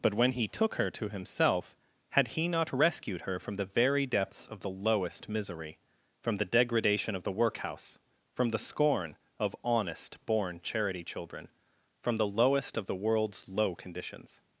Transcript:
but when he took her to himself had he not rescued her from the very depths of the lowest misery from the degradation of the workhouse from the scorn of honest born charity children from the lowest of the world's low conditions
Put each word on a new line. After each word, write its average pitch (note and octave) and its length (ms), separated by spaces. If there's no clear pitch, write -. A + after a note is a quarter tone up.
but G#2 140
when B2 180
he A2+ 140
took - 280
her G#2 160
to - 180
himself G2 640
had C3 180
he D#3+ 180
not E3 260
rescued C3 480
her F#2 180
from G#2 160
the G2 100
very C3+ 400
depths G#2 420
of G2+ 140
the G2+ 80
lowest F#2+ 600
misery F2 480
from G#2+ 140
the G2+ 80
degradation A2 680
of F#2 100
the G#2 80
workhouse F#2 680
from B2 160
the A2 100
scorn A2+ 560
of G2+ 260
honest A2 600
born F#2+ 380
charity G2 400
children E2+ 460
from A#2 160
the G#2+ 100
lowest B2+ 500
of G2 100
the G2+ 80
world's G#2+ 520
low G2 280
conditions - 680